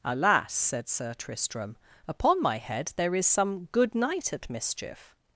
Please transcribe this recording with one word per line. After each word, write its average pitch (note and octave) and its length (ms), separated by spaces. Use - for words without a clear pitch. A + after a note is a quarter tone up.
Alas, C#3+ 500
said - 360
Sir A#2 240
Tristram, A2 640
upon E4+ 340
my B2+ 160
head B2 380
there F3 200
is F#3 120
some G3 440
good A#3+ 220
knight C#4+ 400
at - 160
mischief. - 680